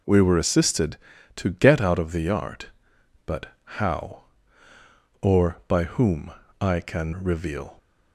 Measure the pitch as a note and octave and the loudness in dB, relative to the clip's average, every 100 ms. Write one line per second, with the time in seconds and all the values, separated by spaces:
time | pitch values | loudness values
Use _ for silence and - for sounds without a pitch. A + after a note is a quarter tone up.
0 | - G2+ F#2 F2 - D#3+ - - D#2 - | 4 4 6 4 2 0 0 -2 -4 -6
1 | - - _ - G#2 F2 C3 D3+ F#2+ F2 | -20 -20 _ -8 -6 4 4 6 2 0
2 | E2 E2+ D#2+ G2+ - - - _ _ _ | -2 -4 -2 -4 -6 -12 -20 _ _ _
3 | _ _ - D#2+ - _ - - G2+ D2+ | _ _ -10 -10 -10 _ -18 -6 -4 -4
4 | - - _ _ _ _ - - _ _ | -8 -18 _ _ _ _ -20 -20 _ _
5 | _ _ G2+ F#2 F2 - _ F2+ E2 - | _ _ 2 4 2 -2 _ -2 -2 0
6 | A#2 D#2 - - _ _ G2 F2 - F2 | 0 0 -8 -20 _ _ -2 -2 -4 -8
7 | D#2+ F2 F#2 D#2+ D#2+ C#2+ - - _ _ | -6 -6 -4 -4 -4 -8 -12 -18 _ _
8 | _ | _